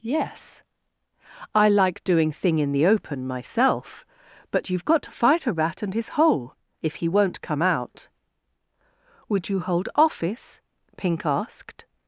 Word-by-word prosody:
"Yes. 255 +8 -4 0.9
I 210 0 +6
like 190 -3 +2
doing 165 -4 +3
thing 160 +1 0
in 145 -2 0
the 140 +3 +2
open 150 -10 +1
myself, 130 - -1 0.4
but - - -2
you've 180 -1 -2
got 315 -2 +3
to - - -9
fight 285 +5 +3
a 235 - +2
rat 160 +3 -2
and 195 -2 -3
his 230 +1 -2
hole, 290 - +2 0.3
if 160 -2 -3
he 170 - -2
won't 195 +1 +1
come 150 -1 -3
out." 165 -9 -1 1.2
"Would 200 -3 -1
you 195 -1 0
hold 180 0 -2
office?" 250 - +1 0.4
Pink 170 -3 -2
asked. 145 +9 -4
185 Hz, 150 wpm, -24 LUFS, 160-220 Hz, 1.2 s, I